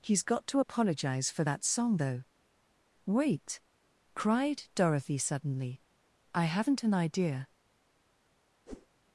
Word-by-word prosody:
"He's 205 -5 +3
got 235 - -1
to 275 - +2
apologize 150 - +1
for 165 - -1
that 145 -3 -1
song, 235 -5 +3
though." 130 -5 -2 0.8
"Wait!" 250 +10 0 0.5
cried 255 +7 +1
Dorothy 150 -6 +2
suddenly. 130 -1 -3 0.5
"I 175 -1 +2
haven't 220 - +1
an 215 -3 +4
idea. 165 -6 0
170 Hz, 105 wpm, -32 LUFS, 140-225 Hz, 0.8 s, an